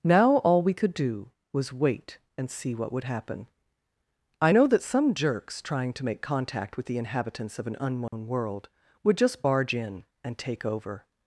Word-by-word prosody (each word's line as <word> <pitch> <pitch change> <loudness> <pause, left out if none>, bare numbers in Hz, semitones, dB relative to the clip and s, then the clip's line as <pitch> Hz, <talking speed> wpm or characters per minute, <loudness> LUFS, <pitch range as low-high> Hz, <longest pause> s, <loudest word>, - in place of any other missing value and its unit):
Now 205 +11 +8
all 175 -7 +5
we 195 +1 +3
could 185 -1 -1
do 120 - -3 0.2
was 135 -1 -2
wait 130 -3 -1 0.2
and 130 -1 -5
see 130 -1 -5
what 115 +1 -5
would 130 -1 -4
happen. 120 -4 -7 0.9
I 160 +1 +7
know 255 +10 +8
that 220 -5 +5
some 265 0 +3
jerks, 145 - -2
trying 130 -4 -3
to 135 - -9
make 110 -4 -3
contact 130 -8 -4
with 125 - -6
the 125 -1 -4
inhabitants 115 -2 -5
of - - -7
an 115 +1 -6
unknown 120 -4 -5
world, 110 -5 -4 0.4
would 210 -1 +5
just 250 +4 +2
barge 135 -3 +2
in 105 -6 -7 0.2
and 120 -1 -8
take 120 -4 -7
over. 110 -2 -5
130 Hz, 185 wpm, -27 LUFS, 115-160 Hz, 0.9 s, Now